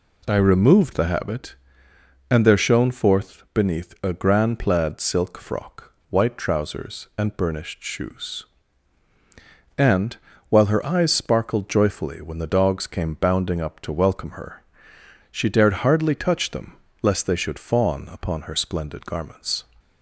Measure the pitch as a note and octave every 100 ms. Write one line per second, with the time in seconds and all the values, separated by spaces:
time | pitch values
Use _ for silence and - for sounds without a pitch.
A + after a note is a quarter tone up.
0 | _ _ - G#2 G2 F#2 A2 G3+ D#3 -
1 | E2+ F2 - A#2 - - _ _ _ _
2 | _ _ _ A#2+ A2+ G2+ - A#2+ B2 A#2+
3 | G#2 F#2+ - - _ A2 G2 E2 F2 -
4 | F#2+ F2 F#2+ G#2 A2+ A#2 - F2 D#2+ -
5 | - F2+ F2+ - - - - - - _
6 | _ F#2 A#2+ - - D#2+ D2+ D#2 - -
7 | - - G#2 - F2 D#2 - - - -
8 | A#1+ - - - - _ _ _ _ _
9 | _ _ _ - - - _ - C#3 F#2+
10 | G#2+ - _ _ _ G#2+ G#2 G#2+ C3+ F3
11 | E3 - - A2+ A2 A2 G2 G#2+ G#2 -
12 | D2 - D#2 D#2+ D#2+ F#2+ F#2+ F#2+ - -
13 | D#2+ D2+ F#2 F#2 F#2 E2+ D#2 _ - D#2
14 | F#2+ F#2 D#2 - - - _ _ - -
15 | - _ _ - A2 A2+ G#2+ F#2+ B2+ D#3+
16 | D#3 C#3+ - E3+ - B1+ - - _ _
17 | G#2+ F#2+ - F2 - C#2+ - A#2+ G#2 C#2
18 | D#2 F2 - D#2+ D#2 D#2 - E2+ D2+ -
19 | - E2+ D#2 - - - - _ _ _